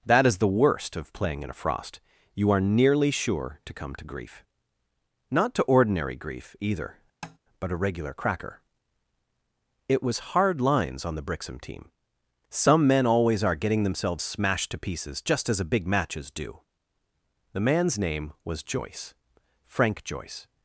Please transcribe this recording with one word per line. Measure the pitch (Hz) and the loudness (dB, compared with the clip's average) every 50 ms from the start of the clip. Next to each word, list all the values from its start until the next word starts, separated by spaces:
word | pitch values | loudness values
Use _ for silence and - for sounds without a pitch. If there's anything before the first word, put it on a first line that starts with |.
| _ | _
That | - - - 135 | 6 4 6 6
is | 123 101 - | 4 4 4
the | 110 | 2
worst | 98 95 107 135 143 - - - - - | 2 4 4 4 4 2 0 -6 -10 -8
of | 87 76 _ - | -10 -10 _ -6
playing | - 101 85 73 71 71 | -4 -4 -4 -2 -6 -8
in | 62 | -10
a | - - | -12 -4
frost; | - 80 64 52 - - - - _ _ _ _ _ _ _ | -2 -2 -2 -2 -8 -12 -18 -20 _ _ _ _ _ _ _
you | 101 104 101 | 2 4 4
are | 101 98 | 6 4
nearly | 95 98 107 117 127 139 143 147 147 147 | 4 4 6 6 6 6 6 4 2 2
sure | 139 - - 123 95 73 65 65 73 - _ | 0 -2 -2 -2 -2 -2 -2 -6 -10 -14 _
to | - - | -16 -12
come | - - 69 65 | -10 -10 -10 -10
to | - - - 67 | -12 -12 -12 -12
grief. | 65 60 - - - _ _ _ _ _ _ _ _ _ _ _ _ _ _ _ _ _ _ | -12 -12 -14 -18 -20 _ _ _ _ _ _ _ _ _ _ _ _ _ _ _ _ _ _
Not | 123 151 208 247 _ | 0 0 0 0 _
to | - - | -2 2
ordinary | - 131 127 123 107 98 85 73 65 64 | 6 6 6 6 6 2 0 0 -4 -6
grief, | - - 76 65 62 - - - - | -8 -10 -10 -10 -10 -14 -18 -12 -6
either, | 101 104 104 80 64 - - _ _ _ _ _ - - - _ _ _ _ _ | -4 -2 -2 -2 -4 -10 -12 _ _ _ _ _ -18 -18 -18 _ _ _ _ _
but | - 87 | -6 -4
a | 90 | -2
regular | 85 95 101 87 82 78 71 67 | -2 -2 -2 -4 -4 -8 -10 -10
cracker. | - - 110 92 - - - - - _ _ _ _ _ _ _ _ _ _ _ _ _ _ _ _ _ _ _ _ _ _ _ _ _ | -4 -4 -4 -4 -4 -8 -16 -16 -18 _ _ _ _ _ _ _ _ _ _ _ _ _ _ _ _ _ _ _ _ _ _ _ _ _
It | - 131 - - | -2 -2 0 0
was | 123 113 - - - - | -2 -4 -4 -8 -2 0
hard | 180 196 196 180 139 | 2 2 2 2 0
lines | 123 135 147 131 90 67 64 - - | 0 2 2 2 0 -2 -6 -8 -6
on | 87 80 | -6 -6
the | 78 71 | -6 -6
Brixham | - - - - - 65 | -6 -8 -8 -8 -12 -12
team. | - - - 55 50 - - _ _ _ _ _ _ _ _ _ _ _ _ | -14 -12 -14 -14 -14 -16 -20 _ _ _ _ _ _ _ _ _ _ _ _
Some | - - - 147 147 165 151 | -8 0 4 4 6 6 6
men | 135 135 135 131 | 6 6 4 4
always | 117 117 117 117 117 113 95 107 | 4 4 4 4 4 2 2 2
are | 95 85 | 0 0
getting | 76 - 107 110 107 | 0 0 0 2 2
themselves | 104 98 92 - - 95 87 73 - | 2 0 -2 -2 -2 -4 -4 -4 -8
smashed | - - - 101 98 95 - - - | -10 -4 -2 -2 0 0 -2 -4 -6
to | - | -8
pieces | - - 98 87 - - 73 71 - | -8 -6 -8 -8 -6 -8 -10 -12 -8
just | _ - 156 - - | _ -2 -2 0 0
as | - 110 90 | -2 -2 -2
a | 92 78 | 0 0
big | 123 110 85 | 0 -2 0
match | 90 101 98 85 - - | 0 0 0 0 -2 -8
is | 78 69 - | -12 -12 -12
due! | _ - 73 55 - - _ _ _ _ _ _ _ _ _ _ _ _ _ _ _ _ _ _ _ | _ -10 -10 -10 -12 -18 _ _ _ _ _ _ _ _ _ _ _ _ _ _ _ _ _ _ _
The | 98 | 0
man's | 104 123 147 170 180 180 123 | 0 2 2 2 2 0 0
name | 104 98 82 76 76 76 73 - _ _ | 0 -2 -2 -2 -4 -6 -8 -12 _ _
was | 87 82 76 | -8 -8 -8
Joyce, | - - - 127 58 - - - - - _ _ _ _ _ _ _ _ _ _ _ | -8 -6 -6 -6 -6 -8 -14 -16 -16 -16 _ _ _ _ _ _ _ _ _ _ _
Frank | _ - - 127 110 101 - _ | _ 0 0 2 2 0 -4 _
Joyce. | - - 65 - - - - - _ _ _ | -10 -10 -10 -10 -12 -16 -18 -18 _ _ _